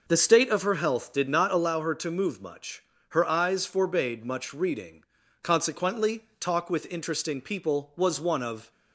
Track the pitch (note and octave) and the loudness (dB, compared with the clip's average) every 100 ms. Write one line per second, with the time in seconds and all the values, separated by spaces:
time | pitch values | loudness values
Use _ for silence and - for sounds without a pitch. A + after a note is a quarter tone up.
0 | _ E3 - A3+ B3+ G#3 F#3+ F3 E3 B2 | _ 2 8 6 6 2 0 0 0 0
1 | - C#3 C3+ D3+ F#3+ F#3 E3+ D#3+ D#3+ D#3 | -2 -2 2 2 2 2 0 0 -2 -4
2 | E3+ F3 F#3+ G#2 F#2 - - - _ _ | -4 -2 -2 -4 -14 -14 -16 -16 _ _
3 | _ D#3+ D#3+ E3 F3 F#3+ - F#3+ F#3 E3+ | _ 0 2 2 2 0 -2 0 0 0
4 | B2+ A2+ A#2 B2+ - C#3 F#3 B2 F2 D#2+ | 0 -4 -6 -6 -6 -4 -4 -4 -10 -20
5 | _ _ _ _ - E3 D#3+ C#3+ F3+ A#3 | _ _ _ _ 0 0 0 -2 -4 0
6 | G#3+ A3+ _ _ F3+ F3 E3+ E3+ - F3 | -2 -2 _ _ -2 -2 0 -4 -4 -8
7 | E3 D3+ - C#3 - G3+ D#3+ C#3+ C#3 - | -4 -4 -4 -6 -6 -4 -2 -2 -4 0
8 | F3+ D3 E3+ D3+ A#2+ A2 - _ _ | 0 2 -2 -2 -2 -8 -14 _ _